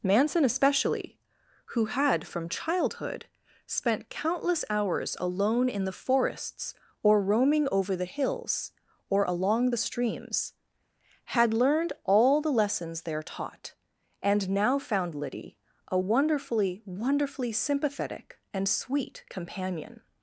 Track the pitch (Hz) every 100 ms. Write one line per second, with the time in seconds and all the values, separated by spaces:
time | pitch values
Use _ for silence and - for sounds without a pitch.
0 | 190 208 302 339 269 - 277 285 175 151
1 | - _ _ _ _ _ - 240 220 247
2 | 285 180 - 170 165 - - 359 269 -
3 | 139 - - _ _ _ - - 240 220
4 | - - 320 349 349 349 - 214 208 156
5 | - - 180 180 202 240 254 202 190 185
6 | - 262 185 - - - - - _ _
7 | 208 208 190 220 269 302 302 196 190 180
8 | 180 - 247 139 - - - _ _ _
9 | _ 196 196 175 190 226 247 233 - -
10 | 247 170 - - - _ _ _ _ _
11 | _ _ - 254 233 226 262 302 339 -
12 | - 208 247 294 302 247 208 - 165 165
13 | - 156 151 - 156 - - _ _ _
14 | _ _ 202 208 185 196 214 277 - 202
15 | 175 151 139 107 - _ _ _ - 185
16 | 185 233 302 294 - 226 196 190 202 180
17 | 247 285 277 - 247 208 - 285 285 -
18 | 139 - _ - _ 190 196 - - 277
19 | - - - - 170 190 185 170 - -
20 | _ _